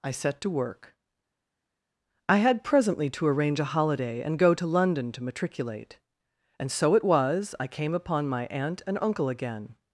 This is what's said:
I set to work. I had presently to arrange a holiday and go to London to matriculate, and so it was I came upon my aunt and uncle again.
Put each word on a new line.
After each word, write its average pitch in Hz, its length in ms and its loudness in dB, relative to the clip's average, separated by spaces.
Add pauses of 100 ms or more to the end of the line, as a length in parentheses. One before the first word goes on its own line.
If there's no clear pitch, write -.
I 143 60 -4
set 143 320 -4
to 202 80 -2
work. 127 460 -6 (1300)
I 202 100 6
had 240 260 2
presently 208 480 2
to 160 160 0
arrange 147 320 2
a 139 120 -2
holiday 135 500 0
and 156 160 -2
go 175 160 6
to 175 120 -2
London 165 480 0
to 123 100 -10
matriculate, 120 760 -8 (580)
and 135 140 -4
so 156 220 4
it 220 100 4
was 170 560 2
I 127 80 -6
came 151 280 -4
upon 160 340 -2
my 123 180 -4
aunt 147 400 -6
and 190 160 -4
uncle 208 260 0
again. 113 460 -8 (200)